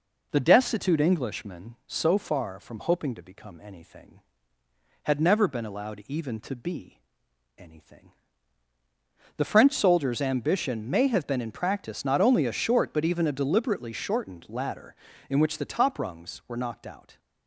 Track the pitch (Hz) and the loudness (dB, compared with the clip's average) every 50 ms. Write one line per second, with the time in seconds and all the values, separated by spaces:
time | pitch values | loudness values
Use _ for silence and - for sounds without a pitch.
0 | _ _ _ _ _ _ - 143 123 160 185 247 254 - - 202 - 196 170 143 | _ _ _ _ _ _ -2 0 6 8 8 8 6 2 -4 -2 2 2 2 4
1 | 147 170 190 160 131 107 92 - - 101 92 87 95 117 120 _ _ _ - - | 4 2 2 2 0 -4 -6 -8 -10 -10 -12 -10 -14 -14 -16 _ _ _ -8 0
2 | - 160 185 202 - - 160 139 120 98 92 98 - - 117 104 - - 175 - | 2 2 2 2 0 -2 -2 -2 -2 -4 -8 -12 -12 -12 -12 -6 0 0 0 0
3 | - 139 117 101 80 90 92 - - 104 87 80 95 104 98 85 80 _ - 85 | 0 -6 -6 -6 -12 -18 -20 -16 -16 -16 -14 -14 -14 -16 -16 -16 -18 _ -20 -20
4 | 78 - - 98 _ _ _ _ _ _ _ _ _ _ _ _ _ _ _ _ | -20 -20 -20 -20 _ _ _ _ _ _ _ _ _ _ _ _ _ _ _ _
5 | _ - 147 143 160 170 202 214 220 156 127 120 113 107 98 104 104 107 107 104 | _ 0 2 4 4 4 6 4 4 2 0 -4 -4 -4 -6 -6 -6 -8 -8 -10
6 | 101 - 139 160 151 143 113 107 - - 135 120 120 170 180 127 90 - _ _ | -8 -6 -6 -4 -4 -4 -6 -6 -6 -8 -8 -6 _ -6 -6 -6 -10 -14 _ _
7 | _ _ _ _ _ _ _ _ _ _ _ - 92 80 80 80 _ _ 85 - | _ _ _ _ _ _ _ _ _ _ _ -20 -20 -18 -18 -20 _ _ -20 -20
8 | _ 90 _ _ _ _ _ _ _ _ _ _ _ _ _ _ _ _ _ _ | _ -20 _ _ _ _ _ _ _ _ _ _ _ _ _ _ _ _ _ _
9 | _ _ _ _ _ _ _ - 147 - - 208 247 277 - - - 185 175 170 | _ _ _ _ _ _ _ -4 -4 4 6 6 6 6 4 4 4 4 4 4
10 | 147 127 120 - 143 135 131 123 113 143 185 185 - 139 120 110 107 117 156 214 | 2 0 -2 0 -2 -2 -2 0 0 0 -2 0 -2 -4 -4 -4 -4 -2 0 2
11 | 269 269 247 185 143 - 139 127 117 113 - - - 185 202 196 - - 104 - | 2 2 2 0 0 -2 -4 -2 -2 -6 -6 -4 -2 -2 -2 -4 -6 -10 -10 -6
12 | - 135 135 151 190 247 262 185 139 120 107 - - - 240 240 151 - _ 151 | -2 0 2 4 4 4 4 4 2 0 -2 -2 0 2 2 2 2 2 _ 0
13 | 151 170 175 170 170 156 139 139 139 135 165 220 226 262 202 - 127 117 113 - | 0 0 0 0 0 0 0 -2 -2 2 2 0 0 0 -4 -4 -4 -10 -8 -8
14 | - - 202 - - - 92 85 - - 107 120 135 135 104 - - - - _ | -4 -2 -2 -4 -4 -6 -12 -14 -14 -8 -6 -4 -4 -4 -6 -8 -12 -18 -20 _
15 | - - - - - _ 135 139 156 151 - - 139 - - - 247 269 - - | -20 -20 -20 -20 -8 _ 2 2 2 2 0 -6 -6 -6 2 2 2 2 2 -4
16 | 120 95 82 85 85 - - - _ _ 120 120 127 120 110 _ - 98 78 58 | -6 -6 -8 -12 -16 -16 -16 -18 _ _ -6 -4 -4 -4 -6 _ -14 -14 -14 -14
17 | 50 _ - _ _ _ _ _ _ | -20 _ -20 _ _ _ _ _ _